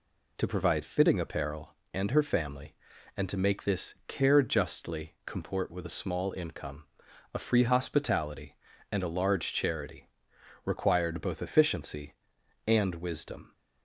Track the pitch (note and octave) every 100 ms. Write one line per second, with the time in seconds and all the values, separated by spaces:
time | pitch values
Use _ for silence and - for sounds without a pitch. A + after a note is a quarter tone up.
0 | _ _ _ - G#2 G2 F2 D#2 - -
1 | D#3 G2+ E2 E2 D2+ D2+ D#2 _ _ F#2
2 | G2+ C#3+ D3 F2 D2 C#2 C#2+ _ _ -
3 | - - F#2+ F#2 G2 G2+ - F#2+ - -
4 | - - C3+ C#3+ B2 G#2+ F2 - - D#2+
5 | D#2 _ - F#2 - F#2+ F#2 F2+ E2 -
6 | F#2+ F2+ F#2+ F2+ E2 - C#2+ C#2+ - _
7 | _ - _ - - B2 A#2+ B2+ - D3
8 | - F#2 D2+ D2+ D2 _ _ - - G#2
9 | F2 F2 F#2+ F#2+ - - F2+ D#2+ C#2 C#2+
10 | _ _ _ _ - - - F#2+ G2+ F2+
11 | E2+ D#2+ F#2 E2+ F2 - D3+ F2 - D2+
12 | D2 _ _ _ _ _ - A2+ F#2+ E2+
13 | F2 E2 - - - _ _ _